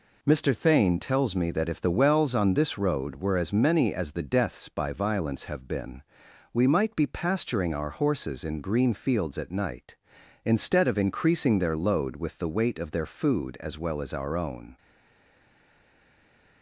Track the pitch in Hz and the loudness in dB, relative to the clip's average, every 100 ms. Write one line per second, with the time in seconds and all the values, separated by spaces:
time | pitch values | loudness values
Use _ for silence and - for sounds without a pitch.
0 | _ _ - 151 - 113 160 151 95 87 | _ _ 2 4 4 2 4 6 4 2
1 | - 135 127 92 85 78 80 82 90 90 | 0 0 0 0 0 0 -2 0 0 4
2 | 139 156 147 117 98 95 156 - 98 73 | 4 4 2 2 2 2 0 0 -2 0
3 | 71 67 95 92 85 101 143 170 117 85 | -4 -4 -2 0 2 2 4 4 2 0
4 | 82 85 71 127 104 - - - 73 71 | -4 -6 0 0 0 -4 -10 -4 -4 -2
5 | 104 104 78 69 - 73 65 76 57 65 | -2 0 -2 -6 -8 -10 -6 -6 -6 -14
6 | _ _ - - _ 117 127 165 214 - | _ _ -20 -20 _ 0 4 4 0 0
7 | 147 - 170 190 - 113 85 73 73 - | -2 -2 -2 -2 -2 -2 0 -2 -4 -2
8 | 147 147 80 65 80 78 92 117 127 107 | -2 -2 -6 -6 -4 -6 -2 0 0 0
9 | - 117 80 76 69 95 92 62 - - | 0 0 -2 -6 -6 -4 -4 -6 -16 -20
10 | _ - - _ 113 113 - - 151 101 | _ -20 -20 _ 0 2 4 2 4 2
11 | 98 - 165 170 - 104 87 80 95 90 | 0 2 0 2 2 2 2 0 0 0
12 | 67 69 80 - 85 87 120 - 80 85 | -2 -4 -8 -4 -4 0 -2 -2 -4 -4
13 | 78 - 151 104 65 64 80 78 82 76 | -4 -2 0 0 -2 -4 -6 -4 -4 -4
14 | 69 76 69 85 80 62 58 64 _ _ | -4 -4 -2 -2 -2 -6 -14 -20 _ _
15 | _ _ _ _ _ _ _ _ _ _ | _ _ _ _ _ _ _ _ _ _
16 | _ _ _ _ _ _ | _ _ _ _ _ _